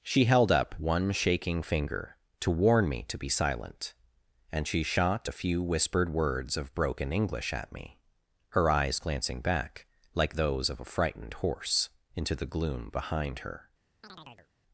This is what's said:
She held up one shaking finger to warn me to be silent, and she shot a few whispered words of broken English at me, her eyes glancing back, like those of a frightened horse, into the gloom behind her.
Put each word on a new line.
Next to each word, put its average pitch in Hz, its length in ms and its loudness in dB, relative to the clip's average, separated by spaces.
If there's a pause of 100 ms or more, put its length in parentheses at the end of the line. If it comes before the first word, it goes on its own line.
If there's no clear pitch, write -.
She 131 220 4
held 120 260 6
up 69 280 4
one 82 320 2
shaking 87 500 0
finger 73 560 -4 (220)
to - 120 0
warn 101 380 4
me 60 180 -2
to - 100 -8
be 69 120 -6
silent, 60 640 -2 (580)
and 78 160 -2
she 82 160 0
shot 92 460 0
a 69 40 -4
few 87 300 0
whispered 87 500 0
words 67 440 -2
of 71 180 -6
broken 69 380 -2
English 98 400 -2
at - 200 -8
me, - 280 -16 (500)
her 82 200 4
eyes 71 300 2
glancing 67 420 -4
back, - 440 -2 (280)
like 78 220 0
those 71 340 0
of 64 120 -8
a - 60 -12
frightened - 500 -2
horse, - 540 -4 (260)
into 82 200 -4
the 69 120 -6
gloom 69 440 -4
behind 71 500 -4
her. - 280 -12 (1040)